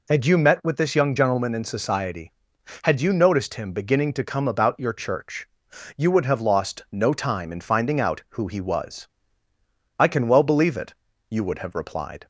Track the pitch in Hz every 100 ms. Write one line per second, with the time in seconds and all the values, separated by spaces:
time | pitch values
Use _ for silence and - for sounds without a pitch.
0 | _ 151 123 175 147 - 165 156 156 151
1 | 143 127 131 127 120 113 110 110 - 98
2 | 92 85 80 _ _ _ - - - 139
3 | 170 185 180 151 - - 101 90 101 135
4 | 147 139 120 139 139 107 110 - 123 110
5 | - 92 - - - _ _ - - -
6 | 165 185 131 127 110 98 98 - - 101
7 | 113 151 139 101 85 87 - 110 120 147
8 | 101 78 _ - 98 98 92 82 - -
9 | - _ _ _ _ _ _ _ _ -
10 | 165 151 117 127 147 147 165 110 - _
11 | _ _ _ 110 92 - 90 87 78 82
12 | 73 -